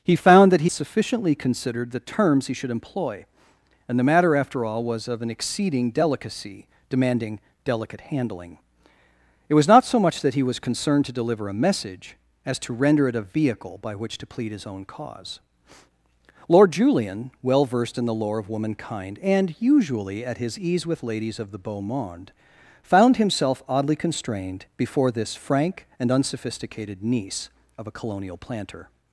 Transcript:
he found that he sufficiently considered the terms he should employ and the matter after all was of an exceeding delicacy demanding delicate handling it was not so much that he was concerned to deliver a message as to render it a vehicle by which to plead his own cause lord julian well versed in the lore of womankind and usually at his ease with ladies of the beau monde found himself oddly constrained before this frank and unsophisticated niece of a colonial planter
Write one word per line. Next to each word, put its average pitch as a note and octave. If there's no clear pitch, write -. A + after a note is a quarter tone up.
he F3+
found F#3+
that F3
he E3+
sufficiently G3+
considered A#2+
the B2
terms D3
he B2+
should B2+
employ A#2
and B2
the B2+
matter E3
after C3+
all A2+
was A#2
of A#2
an A#2
exceeding B2+
delicacy A2+
demanding A#2+
delicate A2
handling G2
it D3+
was D3+
not A#3+
so B3
much F3
that C3+
he C#3
was B2
concerned C#3+
to B2+
deliver A#2
a G2
message A2
as C3
to -
render C#3+
it A#2
a A2+
vehicle G2+
by G#2+
which A2
to -
plead A2
his G2+
own G2
cause -
lord F3+
julian C3
well C3
versed A#2+
in A#2+
the A2+
lore A2
of G2+
womankind G#2+
and F#3+
usually B2
at A#2+
his A#2+
ease F3
with E3
ladies A2
of G2+
the G#2
beau G2+
monde G2
found A3+
himself D#3+
oddly C#3
constrained G2
before B2+
this A2
frank D3
and A#2+
unsophisticated A2+
niece A2
of G#2
a A2
colonial G2
planter G2